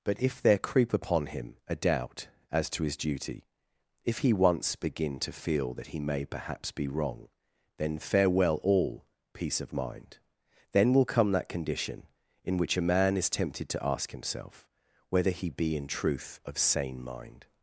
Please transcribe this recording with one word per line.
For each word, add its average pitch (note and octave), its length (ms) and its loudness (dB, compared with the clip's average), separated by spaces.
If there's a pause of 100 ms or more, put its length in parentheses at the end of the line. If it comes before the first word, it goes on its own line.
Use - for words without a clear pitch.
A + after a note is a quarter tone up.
But G2+ 180 -2
if C3 200 -2
there G#2+ 160 8
creep - 360 2
upon E2 340 0
him B1+ 300 -8 (100)
a E2+ 80 -2
doubt D2 520 -2 (240)
as D#2 200 0
to - 120 -4
his D2 140 -2
duty, C2+ 460 -4 (600)
if A#2 160 -2
he B2 140 4
once F#2 420 4
begin D2 440 -2
to - 120 -6
feel C#2 440 -2
that A#1+ 120 -10
he D#2 120 -6
may D2 260 -2
perhaps - 460 -8
be D2 160 -4
wrong, C2+ 400 -4 (500)
then D#2 220 -2
farewell F#2 640 4
all D#2+ 420 2 (280)
peace - 280 -4
of C2+ 120 -8
mind, B1 440 -6 (540)
then A2 220 4
will C3+ 120 6
come G#2 260 4
that F#2 180 0
condition D2+ 580 -6 (360)
in F#2 140 0
which F2 200 0
a E2+ 100 2
man F#2+ 280 4
is F2+ 140 0
tempted D#2 400 -4
to - 160 -6
ask C#2 260 -2
himself - 560 -10 (420)
whether F#2 200 4
he F2+ 200 -4
be D#2+ 260 0
in C#2+ 120 -4
truth - 580 -4
of D2 120 -10
sane C2 460 -2
mind. A#1 440 -12 (160)